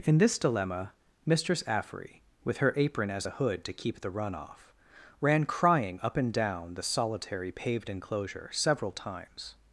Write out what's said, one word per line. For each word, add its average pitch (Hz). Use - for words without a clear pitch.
In 156
this 220
dilemma, 95
Mistress 160
Affery, 101
with 117
her 131
apron 143
as 98
a 92
hood 110
to -
keep -
the 104
run 101
off, -
ran 151
crying 127
up 113
and 123
down 90
the 90
solitary 104
paved 120
enclosure 98
several 127
times. -